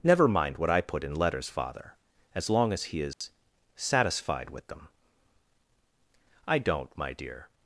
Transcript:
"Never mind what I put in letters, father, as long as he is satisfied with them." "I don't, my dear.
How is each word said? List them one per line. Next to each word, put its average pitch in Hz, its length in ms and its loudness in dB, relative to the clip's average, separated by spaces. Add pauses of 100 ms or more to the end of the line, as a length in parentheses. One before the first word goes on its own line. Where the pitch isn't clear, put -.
"Never 170 240 8
mind 76 300 2
what 80 120 0
I 87 120 4
put - 220 -6
in 71 100 -6
letters, 78 360 0
father, - 460 -8 (380)
as - 160 -6
long 110 240 4
as 90 120 -4
he 80 160 -6
is 71 280 -8 (460)
satisfied 87 760 -2
with - 180 -14
them." - 220 -16 (1600)
"I 156 100 2
don't, 80 400 -2
my 69 160 -6
dear. 62 360 -12 (160)